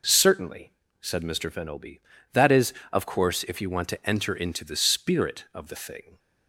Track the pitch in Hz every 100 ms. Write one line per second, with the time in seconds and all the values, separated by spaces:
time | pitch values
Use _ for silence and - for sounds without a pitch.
0 | - - 196 - 90 - - _ _ _
1 | - 87 82 80 82 92 80 73 71 -
2 | _ - _ 123 139 135 120 - - 101
3 | - - 90 - - 92 95 90 87 -
4 | - 104 104 95 87 80 76 76 - -
5 | - 175 80 - - 92 76 - - -
6 | - 82 _ _